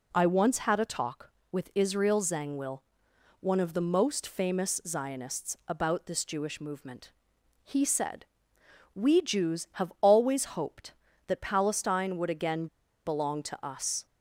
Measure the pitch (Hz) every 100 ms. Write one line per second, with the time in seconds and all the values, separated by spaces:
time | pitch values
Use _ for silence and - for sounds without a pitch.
0 | _ 180 175 190 220 - - 208 220 -
1 | 120 - - _ _ 180 - 202 196 196
2 | 202 208 185 165 147 143 135 135 _ _
3 | _ _ _ _ 185 190 175 170 175 180
4 | 269 - - - 185 180 190 - 170 160
5 | 135 131 127 - - - - 160 160 175
6 | - 170 - 151 151 - 147 143 135 123
7 | - _ _ _ _ _ - 277 277 -
8 | - - - _ _ _ _ - _ 190
9 | 247 339 302 202 170 165 - - 175 -
10 | 202 214 240 269 - - 151 - - _
11 | _ _ - 185 - 196 202 208 220 185
12 | 190 180 170 160 165 160 165 _ _ _
13 | - 151 143 147 - - 143 135 - -
14 | - _